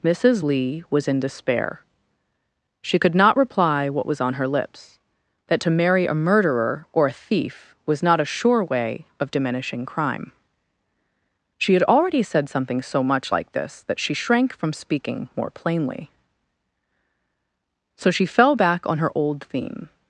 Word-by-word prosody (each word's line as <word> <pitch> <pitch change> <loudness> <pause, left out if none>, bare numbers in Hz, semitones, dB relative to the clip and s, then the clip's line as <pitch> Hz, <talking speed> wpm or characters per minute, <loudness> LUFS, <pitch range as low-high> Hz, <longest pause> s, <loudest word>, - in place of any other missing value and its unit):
Missus 195 +6 +3
Lee 140 +2 -2
was 145 0 0
in 135 -1 +1
despair. 135 0 -3 1.0
She 180 - +1
could 180 -1 +2
not 205 +5 +7
reply 170 - +2
what 145 - -3
was 150 -4 -3
on 125 0 0
her 135 -1 -2
lips, 140 +1 -5 0.5
that - - +2
to 170 - 0
marry 175 +2 +3
a - - -1
murderer 155 - +1
or 155 -3 +4
a - - -10
thief - - -4
was 150 +1 -1
not 170 -2 +5
a 150 - +1
sure 235 +6 +2
way 125 0 -3
of 140 -1 -4
diminishing 130 -3 -3
crime. - - -4 1.3
She 190 - +3
had 180 - +5
already 295 +2 +4
said 155 -9 0
something 130 -2 -3
so 135 +1 -2
much 135 0 -1
like - - -2
this - - -7
that - - -3
she 150 - -1
shrank 245 - +1
from 160 -2 -4
speaking 150 -3 -6
more - - -3
plainly. 165 -5 -4 1.8
So 185 - +2
she 190 +2 +1
fell 250 - +5
back 175 -3 +2
on 165 - -1
her 160 0 0
old 150 -2 -2
theme. - - -8
155 Hz, 160 wpm, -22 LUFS, 140-185 Hz, 1.8 s, not